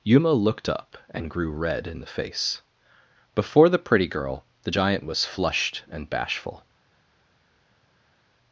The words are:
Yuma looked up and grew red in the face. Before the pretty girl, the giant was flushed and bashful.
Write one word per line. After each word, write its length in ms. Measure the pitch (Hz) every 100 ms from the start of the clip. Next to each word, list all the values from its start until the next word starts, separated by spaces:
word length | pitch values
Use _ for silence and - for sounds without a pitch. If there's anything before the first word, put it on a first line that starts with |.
Yuma 280 | - 127 165
looked 360 | 139 104 - -
up 300 | - - - -
and 180 | 87 82
grew 220 | 87 82
red 340 | 76 82 71
in 140 | 85 78
the 80 | -
face. 540 | - - - - - _ _ _ _ _ _ _
Before 340 | - - 147 170
the 80 | 175
pretty 300 | - 110 87
girl, 360 | 78 69 65 _ _
the 80 | -
giant 360 | 95 95 98
was 200 | 78 -
flushed 580 | - - 85 - - - -
and 180 | 78 71
bashful. 540 | 62 57 - - - _ _ _ _ _ _ _ _ _ _ _ _ _ _ _ _ _ _ 117